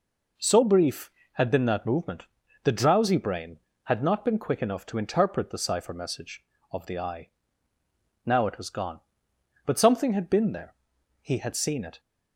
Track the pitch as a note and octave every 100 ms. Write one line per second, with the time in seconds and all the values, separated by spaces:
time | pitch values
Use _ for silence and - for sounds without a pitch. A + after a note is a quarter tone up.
0 | _ _ _ _ - G#3+ A#3+ G3 D#3 -
1 | - _ _ - B2 C#3 B2 G#2 - C3
2 | - E2+ - _ _ _ - A2 C3+ G3
3 | A3 F3 G#2+ F2+ E2 E2 _ _ - A#2
4 | D3 G#3 B3+ A3 - C3 A2 F#2+ - A2+
5 | G#2+ E3 F#3+ - G2+ - - F2+ - F2
6 | F2 - E2+ - _ _ _ F#2 - F2
7 | F2 E2+ E2+ _ _ _ _ _ _ _
8 | _ _ - B2 G#2 - A#2+ - F2+ D#2+
9 | _ _ _ _ _ _ - C3+ A3+ B3+
10 | C4+ G3 F3 F#3+ A3 E2+ - _ _ _
11 | _ _ - A#2+ A#2+ - - D3 E2+ -
12 | _ _ _